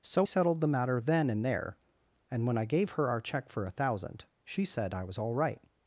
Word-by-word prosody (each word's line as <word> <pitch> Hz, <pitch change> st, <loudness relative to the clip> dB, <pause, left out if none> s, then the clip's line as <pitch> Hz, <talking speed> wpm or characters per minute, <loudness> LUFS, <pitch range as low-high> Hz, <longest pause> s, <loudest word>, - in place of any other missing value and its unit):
So 185 Hz, -, +2 dB
settled 175 Hz, -4 st, +3 dB
the 155 Hz, -, +3 dB
matter 125 Hz, -3 st, +2 dB
then 155 Hz, 0 st, +3 dB
and 110 Hz, +2 st, -1 dB
there; 125 Hz, -7 st, -2 dB, 0.5 s
and 120 Hz, -1 st, -1 dB
when 120 Hz, -2 st, +2 dB
I 110 Hz, -, +1 dB
gave 175 Hz, -, +1 dB
her 150 Hz, -4 st, +1 dB
our 120 Hz, -1 st, 0 dB
check 130 Hz, +2 st, -4 dB
for 110 Hz, -4 st, -5 dB
a 95 Hz, -, -6 dB
thousand, 110 Hz, -6 st, -3 dB, 0.2 s
she 195 Hz, 0 st, -2 dB
said 115 Hz, -, +1 dB
I 95 Hz, 0 st, -5 dB
was 95 Hz, +1 st, -8 dB
all 110 Hz, +2 st, -2 dB
right. 150 Hz, +1 st, 0 dB
125 Hz, 235 wpm, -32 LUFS, 110-155 Hz, 0.5 s, settled